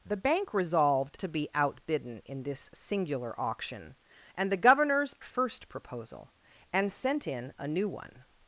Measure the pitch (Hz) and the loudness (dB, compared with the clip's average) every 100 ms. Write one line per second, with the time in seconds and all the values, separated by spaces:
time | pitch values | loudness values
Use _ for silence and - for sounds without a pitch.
0 | 180 202 262 349 403 208 175 165 147 135 | -4 -2 2 0 0 0 2 4 4 4
1 | 139 - 180 156 147 147 147 - - 151 | 0 -4 -4 -2 -2 2 0 0 -2 -2
2 | 123 113 - 135 131 135 - - - 202 | -2 -12 -8 -6 -6 -4 -4 -2 0 0
3 | 170 135 120 - 120 - - 110 80 - | 0 -2 -4 -2 -2 -2 -6 -8 -12 -18
4 | _ - - - 196 185 233 269 294 285 | _ -20 -14 -4 0 6 8 8 6 2
5 | 285 - - - 247 - - - - 123 | 0 -6 -8 -2 -2 -2 -10 -14 -10 -12
6 | 110 57 - _ _ - - 185 202 - | -10 -14 -18 _ _ -20 -4 -2 2 2
7 | 254 294 - 127 127 - 147 160 208 131 | 2 0 -2 -6 -8 -8 -4 -2 -2 -4
8 | - - - _ | -12 -18 -20 _